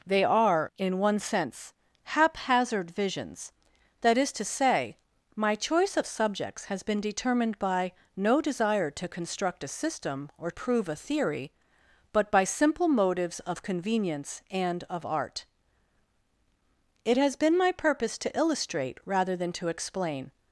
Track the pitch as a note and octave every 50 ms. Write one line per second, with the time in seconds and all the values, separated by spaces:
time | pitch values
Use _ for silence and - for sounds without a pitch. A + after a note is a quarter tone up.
0 | _ - G3 G3 F#3+ A#2+ E3+ A3 A3+ G#3 F3 D#3 D3 - _ - F#3+ F#3 F#3 F#3
1 | G3 G#3 G#3 G3+ - - - G3 D#3+ A#2+ - - - - _ _ _ _ _ _
2 | _ - - D4 D#4+ D#4+ - - - - B3+ B3 B3 B3 A#3 G3+ F3+ E3+ - -
3 | G3+ F#3+ - D3+ A2+ D#2 D2 - - - _ _ _ _ _ _ _ _ _ _
4 | - A#3 A3+ B3 C#4+ C#4 - - G#3 - - - C4+ B3+ A3 D3+ B2+ G#2+ - _
5 | _ _ _ _ _ _ _ G#3+ G#3+ G#3 G#3+ G#3+ - - D#4+ E4+ F#4 G4 - -
6 | - - - - A3 G#3+ G3 - C3 G2 - - - - G3+ F#3 - - G#3 G#3
7 | G#3 G#3+ G#3 - - B3+ B3 A#3+ A#3 A3+ G3+ _ G3+ F#3+ F#3 F#3 F#3 F3+ _ _
8 | _ _ _ F#3+ G3 G#3+ B3 D#4 D4+ D#4 C4 - A3+ G#3 G#3+ G#3 F3 C#3+ - -
9 | F#3 E3+ - F#3 E3+ - - - G3+ F3+ F3 _ - C3+ - - - D#4+ - -
10 | - D#3+ C#3 C3+ C#3+ D3 _ - D3+ E3+ - - - B3 B3 A#3 G3+ E3 D3+ -
11 | - - C#4+ D#4 B3+ E3 D3 B2+ C3 D3+ _ _ _ _ _ _ _ _ _ _
12 | _ _ - G#3+ G#3 - - G3 F#3+ F#3 - - D4+ D4+ D#4 - F4+ E4 D4 A3+
13 | G3 F#3 F3+ F3+ F3+ E3+ - - - F3+ F3 - - - F#3 F3 E3 G#3+ A#3 A3+
14 | G3+ F3 D3+ C#3+ D3 - - - _ _ - F#3+ F#3 F3+ F3 F3 - - F#3 E3+
15 | D#3+ - D#3 D3+ B2+ - _ - - _ _ _ _ _ _ _ _ _ _ _
16 | _ _ _ _ _ _ _ _ _ _ _ _ _ _ _ _ _ _ _ _
17 | _ A3 B3 B3+ C#4+ C#4+ C4+ _ D4+ D#4 E4 F4+ F#4 F4+ F4+ - - D#4 C#4 -
18 | A#3 A3 - - - B3 - A#3+ D#4 E4 D4 - - - - D#3 C3 B2+ - -
19 | _ - G3 F#3+ F#3 F#3 F#3 F3 F3+ F3 F3 - F#3+ E3+ E3 - - - - F#3+
20 | F#3 D#3+ D3 C3+ B2+ C3+ _ _ _ _